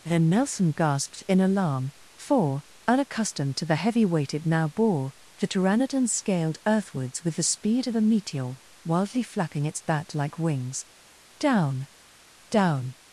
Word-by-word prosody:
Then 165 0 +3
Nelson 200 - +2
gasped 145 -3 -1
in 190 -1 +5
alarm, 180 -9 +1 0.2
for, 150 - +1 0.2
unaccustomed 220 - 0
to - - -1
the 160 -1 +2
heavy 225 +8 +3
weight 160 -7 0
it 150 +2 -4
now 160 0 +3
bore, 150 -6 0 0.2
the 200 - -1
pteranodon 240 +8 +2
scaled 170 -8 0
earthwards 180 - -1
with 165 -2 -2
the 170 - -1
speed 230 +10 +2
of 240 - -3
a 225 - +2
meteor, 180 - 0 0.3
wildly 195 +8 0
flapping 165 -9 -4
its 155 - -4
bat 160 -1 -3
like 150 +3 -4
wings. 135 -5 -3 0.5
Down! 155 - +1 0.6
Down! 150 - +1
170 Hz, 145 wpm, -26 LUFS, 145-215 Hz, 0.6 s, in